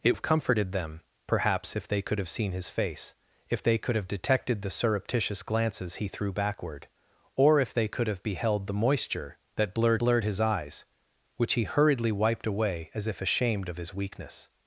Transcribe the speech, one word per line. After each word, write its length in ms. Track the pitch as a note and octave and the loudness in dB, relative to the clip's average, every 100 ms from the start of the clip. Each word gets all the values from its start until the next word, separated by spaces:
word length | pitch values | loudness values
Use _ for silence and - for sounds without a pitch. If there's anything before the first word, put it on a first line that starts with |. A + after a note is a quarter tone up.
It 140 | - | 2
have 120 | - | 0
comforted 500 | - D#3+ - A2 G2 | 0 0 2 0 0
them 280 | F#2 D#2+ D#2+ _ _ - | -2 -4 -8 _ _ -2
perhaps 500 | G#2+ G#2 F#2+ - - | 0 2 0 -2 -4
if 100 | - | -2
they 140 | G2+ | -4
could 180 | - G2+ | 0 -2
have 100 | F#2 | -2
seen 220 | - G#2 | -2 -2
his 180 | F2+ - | -2 -4
face; 460 | - G2 D2+ - - _ _ _ | -2 -2 -2 -8 -10 _ _ _
if 140 | A#2+ | 0
they 160 | - A2+ | 2 2
could 160 | - | 0
have 120 | A2 F#2 | -2 -2
detected 560 | G2 - C3 - G#2+ | -4 2 0 2 -2
the 80 | G2 | -2
surreptitious 720 | - A#2 G#2 - A#2 - G#2 | 0 0 0 0 -2 -2 -4
glances 520 | - A2 A2+ - F2+ | -2 0 0 -2 -6
he 140 | - G#2 | -4 -6
threw 240 | - G2+ | -2 -2
backward, 560 | F#2+ G2+ G2 F2 C#2+ - _ _ _ _ - | 0 -2 -2 -8 -10 -16 _ _ _ _ 4
or 240 | C#3+ D3+ | 6 6
if 120 | B2+ | 2
they 140 | - A2 | 0 -2
could 220 | - A2 | 0 -2
have 120 | F#2+ | -2
beheld 460 | G#2+ F#2+ A2+ G#2 G2 | -4 -2 0 0 0
the 60 | |
moisture 680 | G2+ A#2 C#3 - E2+ C#2+ - _ | 0 2 2 0 -4 -8 -14 _
that 180 | - G#2 | -2 0
blurred 280 | A2 A#2 A2+ | 2 4 4
blurred 260 | A#2+ A#2+ | 4 2
his 180 | G#2 F#2+ | 2 2
eyes, 440 | A2 G2 D2 - - _ _ _ _ - | 0 0 -4 -10 -12 _ _ _ _ -2
which 160 | A#2 | 0
he 120 | - | 2
hurriedly 460 | G2+ - D3+ C3 A#2 | 2 4 4 4 0
wiped 360 | G2+ A2 A#2 A2 | 2 2 2 -2
away 420 | G2+ G#2+ E2+ E2 | 0 0 -2 -6
as 120 | A2+ G#2 | -4 -4
if 140 | - | -2
ashamed 480 | F#2+ - B2 G#2 F#2 | -2 0 0 0 -2
of 80 | E2+ | -4
his 160 | E2+ | -4
weakness. 560 | F#2+ G2 - D2+ - - _ | -4 -6 -6 -8 -10 -10 _